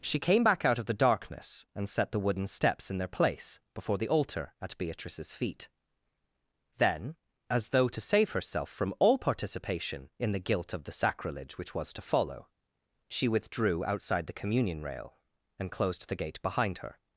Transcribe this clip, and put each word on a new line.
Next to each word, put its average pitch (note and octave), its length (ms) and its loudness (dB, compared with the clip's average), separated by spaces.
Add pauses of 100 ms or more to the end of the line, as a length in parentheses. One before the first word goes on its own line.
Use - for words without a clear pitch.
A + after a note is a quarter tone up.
She - 160 0
came G3+ 260 4
back G#3+ 220 4
out B2 140 4
of A2 80 -4
the A2+ 80 0
darkness - 720 0 (100)
and G2+ 120 -2
set - 240 0
the G#2+ 80 0
wooden F#2+ 280 0
steps - 420 0
in G2 60 -2
their F#2 120 -2
place - 520 -2 (140)
before G2 240 -2
the G#2+ 100 -2
altar C#3 540 0
at F#2 160 -8
Beatrice's E2 560 -6
feet. - 340 -6 (1080)
Then, G2 380 0 (340)
as A#2 180 0
though C3 220 4
to A2+ 100 -4
save G#3 300 2
herself E2 400 -4
from F#2+ 280 -2
all B3 200 6
participation F2+ 920 -4 (100)
in G#2+ 140 0
the F#2+ 80 0
guilt F#2 320 0
of D#2 120 -6
the - 80 -8
sacrilege - 680 -2
which - 160 -10
was - 180 -4
to - 100 -8
follow, D#2+ 460 0 (600)
she - 180 2
withdrew G#2+ 560 2
outside F#2+ 420 -2
the - 80 -8
Communion G2+ 480 0
rail, C2 340 -8 (420)
and F#2 140 -6
closed - 360 0
the G#2 80 -2
gate D#2 280 -6
behind F#2 360 0
her. - 200 -12 (180)